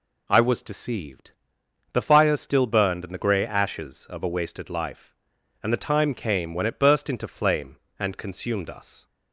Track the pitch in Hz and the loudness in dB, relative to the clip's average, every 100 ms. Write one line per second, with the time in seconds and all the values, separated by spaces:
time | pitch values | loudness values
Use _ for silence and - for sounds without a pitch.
0 | _ _ _ 104 120 123 - 101 - 113 | _ _ _ 4 4 0 -2 -6 -4 -6
1 | 73 65 - _ _ _ _ _ _ 123 | -6 -14 -20 _ _ _ _ _ _ -4
2 | - 151 151 151 - 135 123 110 101 87 | 6 6 6 2 2 2 4 4 4 0
3 | 85 90 104 98 107 104 98 - 73 - | -6 -4 2 2 2 0 -2 -4 -10 -12
4 | - 87 90 87 85 - 87 85 78 - | -12 -6 -4 -2 -4 -6 -8 -6 -6 -8
5 | _ _ _ _ _ _ 107 117 - 151 | _ _ _ _ _ _ -4 -4 0 0
6 | 151 131 113 98 85 85 104 - 139 147 | 0 -2 -2 -2 -2 -2 -4 2 2 2
7 | - 120 - - 101 82 67 - _ _ | -2 -6 -8 -2 0 0 -4 -18 _ _
8 | 98 95 98 - 120 107 85 - - - | -6 -6 -10 -8 -4 -4 -6 -12 -14 -14
9 | - _ _ | -16 _ _